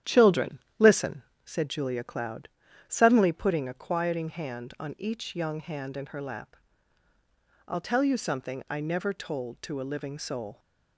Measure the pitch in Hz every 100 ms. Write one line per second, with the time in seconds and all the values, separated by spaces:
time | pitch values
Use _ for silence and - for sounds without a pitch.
0 | - - 220 170 - - _ _ 214 208
1 | - 143 _ _ - - 147 - 135 123
2 | 120 123 117 117 - _ _ - _ -
3 | 233 240 185 165 202 165 127 131 - 170
4 | 175 170 160 170 143 120 120 - 147 -
5 | 214 226 - 175 160 156 160 147 135 139
6 | 139 147 139 110 - _ _ _ _ _
7 | _ _ _ _ _ _ - 175 - 240
8 | 277 262 - 135 131 131 - 147 151 175
9 | 202 190 - 143 123 120 - 139 131 143
10 | 143 147 - 127 104 - _ _ _